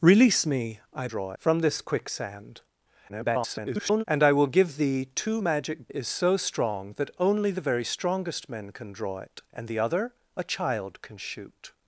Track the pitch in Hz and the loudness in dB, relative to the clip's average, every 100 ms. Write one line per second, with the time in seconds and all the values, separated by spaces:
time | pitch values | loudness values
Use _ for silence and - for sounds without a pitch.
0 | 165 208 254 - 160 135 113 107 _ - | 10 10 8 6 0 0 -2 -8 _ -8
1 | 127 110 95 95 160 165 160 - - 135 | -6 -4 -6 -2 0 2 0 -2 -4 -4
2 | - - 107 101 113 117 _ _ _ _ | -4 -10 -10 -10 -16 -20 _ _ _ _
3 | - 107 113 120 117 - 107 131 - 214 | -14 -6 -2 0 -2 -6 -4 -4 0 0
4 | 220 147 147 143 139 156 180 143 143 135 | 0 4 6 6 4 4 2 0 0 0
5 | 131 - 220 220 185 151 135 - - 143 | -2 -4 -2 -2 0 -2 -4 -8 -8 -8
6 | 117 - 180 190 - - 117 101 98 104 | -6 -2 0 2 -2 -2 -2 -2 -8 -6
7 | 143 - 185 208 202 180 139 120 123 - | -8 0 0 2 0 -2 0 0 -2 -2
8 | 180 185 175 - - 113 101 - 107 101 | -2 -2 -4 -8 -8 -10 -10 -12 -12 -6
9 | 104 95 - - _ - 117 110 113 175 | -6 -6 -10 -18 _ -12 -4 -2 0 0
10 | 240 _ _ - 180 - 160 113 95 - | -2 _ _ -10 -8 -4 -2 -2 -4 -12
11 | - 104 - - 98 _ - _ | -18 -14 -12 -12 -14 _ -20 _